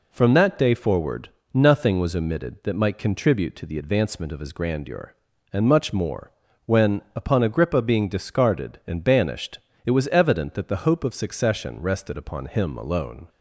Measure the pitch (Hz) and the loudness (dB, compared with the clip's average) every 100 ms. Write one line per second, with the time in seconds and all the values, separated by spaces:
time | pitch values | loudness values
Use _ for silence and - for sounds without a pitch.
0 | _ - 120 147 190 - 131 117 110 92 | _ 2 4 6 4 2 0 2 0 0
1 | 76 60 - _ _ 131 147 143 117 92 | -2 -8 -12 _ _ 4 6 6 2 2
2 | 87 90 80 80 62 - - 92 107 - | 0 -2 -2 -4 -6 -8 -6 0 -2 0
3 | 110 95 156 120 82 - 80 78 73 101 | -4 0 2 2 0 -6 -8 -8 -2 0
4 | 107 - 80 73 73 - 85 78 71 50 | 0 -4 -8 -8 -10 -6 -4 -4 -8 -12
5 | 50 _ _ _ _ 98 113 156 - 98 | -14 _ _ _ _ 0 2 2 0 -4
6 | 82 53 - _ _ _ - 113 107 101 | -4 -6 -14 _ _ _ 0 4 4 0
7 | _ - - 135 113 110 170 135 113 113 | _ -12 0 2 2 2 2 2 2 0
8 | 101 95 - - 123 80 60 - - 87 | 0 -4 -4 0 2 0 -6 -12 -8 -4
9 | 82 131 82 60 - - _ _ - 131 | 2 2 2 -4 -12 -14 _ _ 0 0
10 | 135 175 165 82 71 - 92 92 160 165 | 2 2 2 0 -2 -6 -6 -2 0 0
11 | 127 - 104 - 117 104 - 57 85 95 | -2 -6 -8 -2 -2 -2 -6 -6 -4 -4
12 | - 73 - 73 65 113 90 60 62 87 | -6 -10 -8 -10 -4 -2 -2 -4 -4 -4
13 | 64 58 87 _ | -4 -12 -20 _